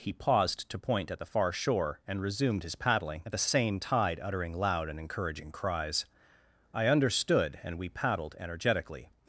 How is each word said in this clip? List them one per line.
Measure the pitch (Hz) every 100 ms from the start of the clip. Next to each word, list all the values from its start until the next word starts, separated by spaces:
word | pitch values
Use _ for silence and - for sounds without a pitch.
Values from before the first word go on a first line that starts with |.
He | 101
paused | - - 120 90 - -
to | 98
point | - 110 82
at | 85
the | -
far | 113 92
shore, | 90 - 110 78 71 -
and | 98
resumed | 98 101 135 101
his | 82
paddling, | - 127 110 78 78
at | 110
the | 104
same | - 139 113 98
tide | - 123 98 85
uttering | 90 95 85
loud | 85 98 87 78
and | 76
encouraging | 78 - 87 78 78
cries. | - 98 85 78 - - _ _ _ _ _ _
I | 107 113
understood, | 147 131 - - 156 78 -
and | 90 85
we | 90
paddled | - 131 98 76 -
energetically. | 87 85 123 95 78 73 - _